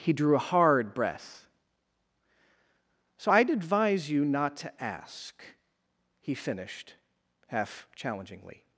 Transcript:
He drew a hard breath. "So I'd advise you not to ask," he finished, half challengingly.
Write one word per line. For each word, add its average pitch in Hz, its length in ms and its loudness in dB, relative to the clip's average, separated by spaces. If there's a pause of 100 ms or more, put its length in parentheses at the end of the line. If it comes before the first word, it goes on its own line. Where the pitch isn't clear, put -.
He 165 100 2
drew 147 220 4
a 135 40 2
hard 147 560 4
breath. - 500 -4 (1700)
"So - 140 0
I'd 226 220 6
advise 196 580 0
you 147 140 2
not 143 340 0
to - 260 -12
ask," - 600 -12 (800)
he 139 140 -6
finished, - 600 -10 (540)
half - 480 -6
challengingly. 98 640 -12 (160)